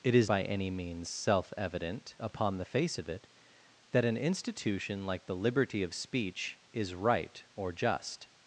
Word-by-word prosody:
It 125 Hz, -2 st, +5 dB
is 115 Hz, -4 st, +8 dB
by 100 Hz, -3 st, +5 dB
any 95 Hz, -1 st, -1 dB
means 85 Hz, -2 st, -5 dB
self -, -, +2 dB
evident -, -, -4 dB
upon 100 Hz, -3 st, -1 dB
the 90 Hz, -, -5 dB
face 165 Hz, 0 st, +1 dB
of -, -, -10 dB
it -, -, -7 dB, 0.6 s
that 125 Hz, -, +6 dB
an 115 Hz, -1 st, +3 dB
institution 115 Hz, -, -1 dB
like 95 Hz, -2 st, -3 dB
the 95 Hz, -, -3 dB
liberty 115 Hz, +2 st, +2 dB
of 90 Hz, -2 st, -2 dB
speech 110 Hz, -9 st, -2 dB
is 100 Hz, -5 st, -2 dB
right 110 Hz, +4 st, +2 dB
or 95 Hz, -3 st, -3 dB
just. 85 Hz, -, -1 dB
100 Hz, 170 wpm, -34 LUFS, 95-120 Hz, 0.6 s, is